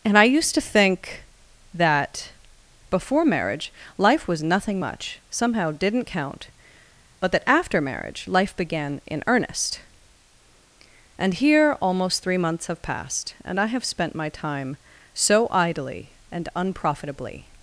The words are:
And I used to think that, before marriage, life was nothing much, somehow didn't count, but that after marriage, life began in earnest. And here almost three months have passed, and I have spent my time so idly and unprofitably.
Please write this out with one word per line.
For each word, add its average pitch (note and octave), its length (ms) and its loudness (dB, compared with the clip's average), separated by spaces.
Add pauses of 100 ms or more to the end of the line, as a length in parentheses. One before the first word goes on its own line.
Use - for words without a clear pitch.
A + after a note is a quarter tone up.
And G#3 140 6
I G#3 60 10
used C4+ 320 4
to D#4 60 4
think - 640 2 (480)
that, D#3 580 0 (580)
before C4 340 0
marriage, C#3 480 0 (260)
life G#3 300 4
was E3 140 0
nothing F#3 400 0
much, - 500 -8
somehow A3+ 420 0
didn't G#3 340 0
count, - 440 -8 (720)
but F#3 120 0
that F3+ 140 2
after B3+ 340 2
marriage, B2 460 -8
life F#3 280 2
began D3+ 520 -4
in - 200 -6
earnest. - 540 -2 (1400)
And F#3+ 160 0
here D4+ 460 4
almost F#3 420 0
three F#3 140 0
months E3 300 -2
have E3 140 -6
passed, - 540 -8 (100)
and F#3 140 -4
I G#3 80 0
have A#3 180 -4
spent - 300 -4
my D#3 140 -6
time C#3+ 480 -6 (360)
so A3 380 4
idly E3 640 -2 (160)
and E3+ 240 -6
unprofitably. D3+ 960 -4 (140)